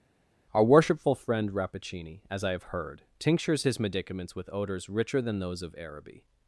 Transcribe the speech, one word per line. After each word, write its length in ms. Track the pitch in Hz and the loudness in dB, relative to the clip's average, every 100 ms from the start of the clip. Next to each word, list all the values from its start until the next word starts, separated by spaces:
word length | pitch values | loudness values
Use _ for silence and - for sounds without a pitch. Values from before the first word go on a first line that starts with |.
| _ _ _ _ _ | _ _ _ _ _
Our 100 | 110 | 2
worshipful 500 | 110 147 160 160 151 | 8 8 8 0 0
friend 360 | 131 - 113 104 | 0 0 0 0
Rappaccini, 720 | 98 92 95 - 90 80 85 _ | -2 -4 -6 -10 -10 -12 -14 _
as 120 | 98 | -4
I 100 | 98 | -2
have 120 | 90 | -4
heard, 380 | - 92 73 71 _ _ | -6 -8 -8 -12 _ _
tinctures 460 | 151 165 - 151 | 2 2 2 2
his 140 | 139 117 | 0 0
medicaments 560 | 104 92 - 95 87 | -2 -2 -4 -8 -8
with 140 | - 90 | -10 -8
odors 380 | 98 101 92 - | -6 -4 -6 -4
richer 320 | 104 113 139 | -2 0 0
than 200 | 117 101 | 0 -2
those 200 | 92 90 | -4 -6
of 140 | 87 - | -10 -12
Araby. 460 | 82 76 - - _ _ | -14 -14 -16 -20 _ _